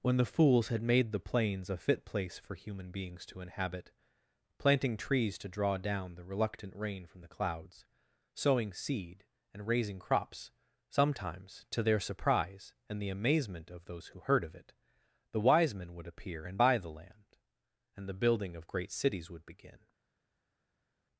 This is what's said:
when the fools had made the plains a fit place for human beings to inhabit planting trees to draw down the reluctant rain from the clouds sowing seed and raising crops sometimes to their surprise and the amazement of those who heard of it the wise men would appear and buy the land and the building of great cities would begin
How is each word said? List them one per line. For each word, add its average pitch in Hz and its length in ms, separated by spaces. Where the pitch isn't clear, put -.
when 127 160
the 123 80
fools 127 440
had 113 120
made 120 300
the 104 80
plains 101 500
a 95 80
fit - 280
place 92 340
for - 160
human 92 360
beings 90 360
to - 140
inhabit 92 500
planting 135 400
trees 117 400
to 101 120
draw 98 280
down 95 380
the 87 80
reluctant 98 520
rain 98 300
from 90 160
the 82 80
clouds 82 580
sowing 123 380
seed 92 540
and 104 140
raising 107 320
crops - 520
sometimes 98 760
to 117 140
their 107 160
surprise 95 760
and 104 120
the 101 100
amazement 101 600
of 87 160
those 85 220
who - 140
heard 131 220
of 80 120
it - 180
the 110 100
wise 139 340
men 90 180
would 85 140
appear 82 380
and 92 140
buy 120 220
the 85 120
land - 460
and 98 100
the 95 80
building 104 400
of 82 140
great 90 220
cities - 380
would 82 160
begin - 420